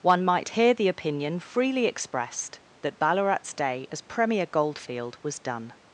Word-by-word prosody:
One 180 Hz, 0 st, +6 dB
might 180 Hz, -1 st, +3 dB
hear 235 Hz, +2 st, +6 dB
the 220 Hz, -5 st, +2 dB
opinion 155 Hz, -2 st, -2 dB
freely 250 Hz, +6 st, +1 dB
expressed -, -, -3 dB, 0.2 s
that -, -, -4 dB
Ballarat's 195 Hz, +5 st, +2 dB
day 130 Hz, -2 st, -2 dB
as 155 Hz, -, -7 dB
premier 225 Hz, -6 st, +1 dB
goldfield 125 Hz, -7 st, -3 dB
was 150 Hz, -1 st, -5 dB
done. 120 Hz, -2 st, -7 dB
170 Hz, 150 wpm, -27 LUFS, 145-200 Hz, 0.2 s, One